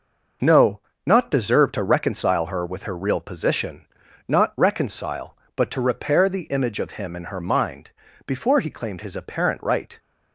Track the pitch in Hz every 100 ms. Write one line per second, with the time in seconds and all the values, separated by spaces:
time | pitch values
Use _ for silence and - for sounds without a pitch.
0 | _ _ _ _ 139 156 117 92 _ _
1 | - 226 - 135 98 127 143 - 95 139
2 | 123 110 101 90 85 92 87 92 - 87
3 | 98 90 - 87 107 151 87 73 _ _
4 | _ - - 156 214 - 156 - 123 -
5 | 85 71 67 _ _ - 120 135 123 123
6 | - 151 190 185 - 139 123 104 90 -
7 | 95 87 85 95 87 131 101 69 - _
8 | - _ - 135 233 285 156 - 110 92
9 | 104 92 - - 170 - 98 120 - -
10 | _ _ _